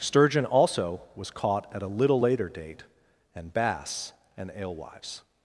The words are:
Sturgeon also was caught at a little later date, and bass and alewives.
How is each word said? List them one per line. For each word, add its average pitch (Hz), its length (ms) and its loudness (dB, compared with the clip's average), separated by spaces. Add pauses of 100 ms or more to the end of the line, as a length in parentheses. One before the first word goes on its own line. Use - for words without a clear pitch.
Sturgeon 143 440 4
also 107 580 2 (120)
was 98 140 -10
caught 101 440 -2
at 101 80 -8
a 98 60 -6
little 123 340 2
later 120 300 2
date, 80 340 -12 (520)
and 85 200 -12
bass 110 580 -2 (240)
and 95 180 -10
alewives. - 720 -10 (200)